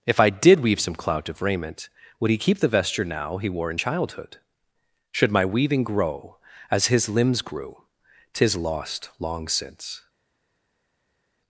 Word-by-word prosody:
If - - +1
I 105 - +7
did 160 - +8
weave 110 -5 +2
some - - -2
clout - - -4
Of - - -10
raiment, 90 -5 -4 0.3
would 110 -1 +1
he 110 - +2
keep 190 - +1
the 155 - +1
vesture 110 - +1
now 75 +1 -6
He 105 +2 -4
wore 85 -2 -5
in 80 - -7
childhood? 85 - -4 0.7
Should - - +2
my 100 -2 +3
weaving 130 +8 +1
grow 105 -3 -4 0.3
As 100 - +4
his 120 -1 +2
limbs 120 +2 +2
grew?., - - -12 0.5
'Tis 110 -4 +2
lost 80 -3 -6
long 80 -1 -7
since. - - -4
105 Hz, 155 wpm, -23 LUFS, 85-120 Hz, 0.7 s, did